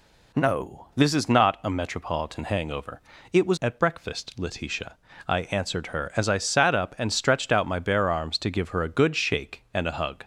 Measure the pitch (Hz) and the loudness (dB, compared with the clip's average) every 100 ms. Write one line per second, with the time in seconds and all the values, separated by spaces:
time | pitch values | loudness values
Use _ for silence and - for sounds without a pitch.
0 | _ _ _ - 135 80 64 - - - | _ _ _ 0 0 0 -6 -14 -8 2
1 | 147 147 120 120 101 - 107 90 85 90 | 4 4 4 6 6 4 -2 -2 -2 -6
2 | - 80 78 - 80 98 80 71 - - | -2 -2 -2 -6 -2 -2 -2 -6 -8 -14
3 | - - - 180 180 180 120 - 170 - | -18 -20 0 2 2 0 0 0 -2 -2
4 | - - - - 87 - 76 - - - | -10 -10 -10 -6 -6 -6 -8 -8 -8 -14
5 | _ - - 90 87 101 90 90 - 78 | _ -12 -2 -2 0 -2 -2 -6 -4 -6
6 | 69 - 104 98 - 143 160 123 92 - | -4 -2 0 0 2 2 4 2 -2 -4
7 | 113 - - 131 - 107 90 90 87 101 | -2 0 2 0 2 0 2 -2 0 2
8 | 95 82 80 - 107 92 87 92 82 82 | 2 0 -2 -4 -2 -2 -2 -2 0 2
9 | 156 151 - 78 69 - _ 92 82 82 | 2 2 -2 -2 -4 -18 _ -4 -2 -2
10 | 71 64 | -6 -6